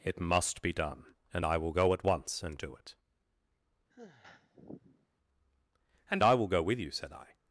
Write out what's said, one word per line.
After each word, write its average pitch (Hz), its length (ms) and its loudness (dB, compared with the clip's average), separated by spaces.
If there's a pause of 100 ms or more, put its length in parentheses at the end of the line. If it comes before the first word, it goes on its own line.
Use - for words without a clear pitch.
It 92 160 -4
must 87 440 0
be 85 100 -2
done, 73 320 -6 (260)
and 90 140 -2
I 82 140 2
will 80 160 -2
go 92 180 4
at 90 120 0
once 90 380 -2
and 80 140 -8
do - 180 -10
it." - 220 -20 (3250)
"And 98 120 0
I 117 120 8
will 113 140 2
go 87 140 4
with 107 160 0
you," 80 140 -6
said 69 220 -10
I. - 220 -20 (140)